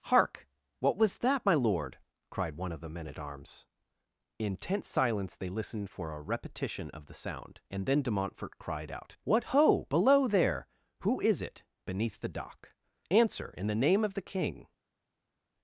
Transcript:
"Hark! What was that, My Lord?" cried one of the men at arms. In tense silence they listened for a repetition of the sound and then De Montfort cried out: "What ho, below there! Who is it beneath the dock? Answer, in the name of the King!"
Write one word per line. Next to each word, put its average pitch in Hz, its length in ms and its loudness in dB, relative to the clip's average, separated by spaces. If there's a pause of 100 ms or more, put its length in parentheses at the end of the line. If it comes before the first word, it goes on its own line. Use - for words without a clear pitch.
"Hark! - 420 2 (320)
What 135 180 2
was 214 220 4
that, 262 280 0
My 190 100 6
Lord?" 92 440 2 (320)
cried 85 240 -2
one 87 160 -4
of 80 80 -6
the 78 100 -8
men 80 200 -6
at 73 100 -10
arms. 71 480 -12 (720)
In 101 180 0
tense - 300 -2
silence 113 500 0
they 92 140 -6
listened 101 400 -4
for 80 220 -6
a 76 100 -8
repetition 95 680 -6
of 76 140 -12
the - 100 -14
sound - 520 -8
and 98 200 -4
then 139 160 2
De 127 80 0
Montfort 98 480 -4
cried 78 320 -6
out: - 320 -12
"What 202 320 0
ho, 277 360 4
below 262 380 4
there! 127 400 2 (360)
Who 196 180 0
is 170 200 2
it - 220 -8 (220)
beneath 98 340 -2
the - 80 -6
dock? - 480 -10 (340)
Answer, - 480 2
in 95 100 -2
the 107 80 2
name 165 280 4
of 202 120 -4
the 196 60 -4
King!" 104 460 -4 (960)